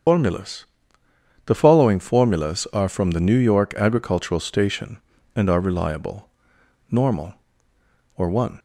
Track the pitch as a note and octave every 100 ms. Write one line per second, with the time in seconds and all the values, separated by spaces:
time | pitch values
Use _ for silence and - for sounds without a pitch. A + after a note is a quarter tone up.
0 | - E3+ A#2 F2+ G2 - - _ _ _
1 | _ _ _ _ - A2 D3+ E3 B2 F#2+
2 | - A#2+ A#2+ E2+ D2+ F#2 - G#2 F#2+ -
3 | F#2+ E2 F2+ B2 A#2+ G2+ G2+ G2+ G#2 A#2
4 | - F2+ - E2+ - - G2+ - - A2
5 | _ _ _ - G2 F2 F#2+ F2 E2+ D#2
6 | - G2+ _ _ _ _ _ _ _ A2+
7 | C3+ F#2 E2+ - _ _ _ _ _ _
8 | _ - F2+ G#2 B2 -